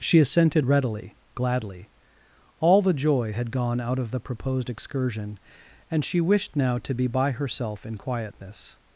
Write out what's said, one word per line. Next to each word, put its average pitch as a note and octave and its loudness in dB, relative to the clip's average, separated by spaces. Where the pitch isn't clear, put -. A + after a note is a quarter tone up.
She - 4
assented D#3 4
readily, B2+ 0
gladly; A#2+ -4
all F#3 6
the F#3 2
joy C3 2
had A#2 -2
gone A#2+ 0
out B2 -2
of A#2 -4
the B2 -2
proposed B2+ -4
excursion, A2 -4
and D#3 0
she F3 0
wished G3 0
now B2+ 2
to C3 -6
be B2+ 0
by C3 0
herself A#2 -6
in A2 -8
quietness. G#2+ -8